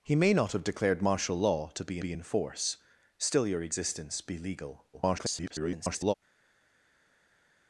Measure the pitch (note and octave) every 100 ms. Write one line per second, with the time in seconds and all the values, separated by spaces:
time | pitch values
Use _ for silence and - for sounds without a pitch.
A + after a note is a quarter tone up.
0 | - D3+ F#3 F#3+ G#2+ G2+ E2+ - G2+ F2
1 | G2 F#2+ - F2+ G#2 D#2+ D#2 - F2+ F2
2 | F2+ E2 E2 G#2+ D2 - - - _ _
3 | _ _ - D3 A2 F2+ E2 F#2 F2 -
4 | D2 - - E2+ F2 F2 D2 C2+ _ -
5 | F#2 F2+ - - E2+ - D#2+ E2+ F2 -
6 | F#2+ G2+ _ _ _ _ _ _ _ _
7 | _ _ _ _ _ _